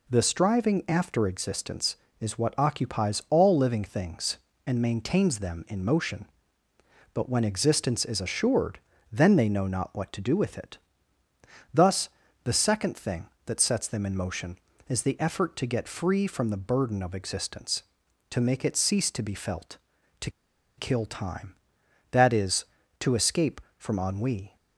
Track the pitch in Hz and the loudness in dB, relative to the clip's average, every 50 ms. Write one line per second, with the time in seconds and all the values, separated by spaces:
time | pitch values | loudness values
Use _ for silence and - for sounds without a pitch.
0 | _ _ 123 120 113 - - - 180 202 226 247 220 220 202 185 - - 156 175 | _ _ 2 4 4 4 2 2 2 4 4 2 2 2 0 0 0 0 0 0
1 | 180 - - 120 107 95 90 - - 101 95 - - - - 92 - - - _ | 0 0 0 0 0 0 -2 -4 -6 -6 -6 -6 -6 -8 -6 -4 -4 -4 -6 _
2 | _ _ _ _ 113 107 - - 113 113 - - 139 151 - - 127 - - 117 | _ _ _ _ -6 -6 -2 -2 -2 -2 2 2 0 0 0 -2 -6 -4 -2 -2
3 | 107 104 104 - - _ 151 165 185 202 185 147 131 127 120 107 98 - - 107 | 0 0 -2 -4 -2 _ 4 6 6 6 6 4 2 2 0 -2 -4 -4 -6 -6
4 | 92 82 80 - - - - - _ _ _ _ _ 143 127 117 120 117 117 113 | -6 -6 -8 -8 -6 -6 -6 -8 _ _ _ _ _ -2 0 0 0 0 -2 -2
5 | - - - 185 196 185 123 104 104 87 85 85 - - 107 95 92 107 143 175 | -2 0 2 2 2 2 0 -2 -4 -6 -6 -8 -10 -10 -8 -4 0 0 0 0
6 | - - - - 98 - _ _ _ _ _ _ _ _ _ _ _ _ _ - | 0 -4 -8 -10 -12 -18 _ _ _ _ _ _ _ _ _ _ _ _ _ -20
7 | - _ _ - 110 - 123 120 113 107 95 92 - 151 151 - - 135 117 - | -20 _ _ -4 -2 0 0 0 0 0 -2 2 2 2 2 2 0 -2 -2 -2
8 | - - 113 95 92 92 - - - 240 269 - 82 82 - - _ _ _ _ | -2 -4 -4 -4 -4 -6 -4 0 0 2 2 2 0 -2 -6 -14 _ _ _ _
9 | _ _ 110 107 151 202 208 160 117 107 101 98 95 95 92 92 92 - - 107 | _ _ 2 4 6 6 8 6 4 4 2 0 0 0 -2 -2 -4 -4 -6 -8
10 | 95 - - - 95 113 151 208 175 - - - - - - - _ _ _ _ | -8 -8 -8 -6 -2 -2 0 0 0 -4 -4 -12 -14 -14 -18 -20 _ _ _ _
11 | _ _ _ _ _ _ _ _ - _ - - - _ - 135 175 208 - - | _ _ _ _ _ _ _ _ -20 _ -20 -20 -20 _ 4 6 6 6 4 0
12 | - - _ _ _ _ _ _ _ 120 113 - - - 214 214 - 180 - - | -6 -6 _ _ _ _ _ _ _ -2 0 2 2 2 0 0 -2 -6 -6 -6
13 | - 110 90 85 95 - _ _ _ - 113 - - - 123 117 - - - 107 | -6 -6 -6 -6 -10 -14 _ _ _ -8 -2 0 2 2 2 -2 -2 -4 -4 -4
14 | 101 95 95 92 92 92 - - - 87 85 _ _ _ _ _ - - 127 113 | -2 -2 -2 -2 -4 -4 -4 -8 -8 -10 -12 _ _ _ _ _ -8 -4 -4 -2
15 | - 139 127 - 156 160 - - 185 165 _ - 135 120 123 110 - - - - | 0 -2 -2 0 -2 -2 0 0 -2 -2 _ -6 -4 -2 -2 -4 -4 -6 -8 -2
16 | 165 180 196 196 202 190 - - 123 110 104 98 92 - 123 135 135 117 107 98 | 0 2 2 2 0 -2 -2 -2 -2 -2 -2 -4 -2 -2 0 0 0 0 -2 -4
17 | 92 87 92 95 - - - - - - - - - - - - - _ _ _ | -4 -6 -6 -8 -8 -6 -6 -6 -6 -8 -10 -12 -6 -6 -6 -6 -6 _ _ _
18 | _ _ _ _ _ _ - 127 120 123 131 - - - - - - - 202 202 | _ _ _ _ _ _ -2 0 2 2 0 0 -2 -2 0 0 0 2 0 0
19 | - - - - 110 104 98 - - - 87 - - _ - - _ _ _ _ | 0 -2 -4 -4 -6 -6 -6 -6 -6 -6 -6 -6 -8 _ -20 -20 _ _ _ _
20 | _ _ _ _ - - - _ _ _ _ _ _ _ _ _ - - 135 117 | _ _ _ _ -10 -10 -10 _ _ _ _ _ _ _ _ _ -4 -2 -2 -2
21 | 110 - - - 104 90 82 - - 95 - _ _ _ _ _ _ _ _ _ | -2 -4 -8 -8 -8 -8 -8 -10 -14 -16 -20 _ _ _ _ _ _ _ _ _
22 | _ _ - 127 127 123 117 107 98 95 - - - _ _ _ _ _ _ _ | _ _ 6 8 8 8 8 4 2 2 -2 -4 -4 _ _ _ _ _ _ _
23 | - 139 123 107 - - - 180 165 127 - - - _ _ _ - - 107 95 | 0 2 2 2 2 0 2 2 0 0 -2 -6 -20 _ _ _ -4 -2 0 0
24 | 92 95 95 101 113 135 123 95 98 101 _ _ _ _ _ | 0 -2 -2 -2 -2 -2 -2 -4 -6 -12 _ _ _ _ _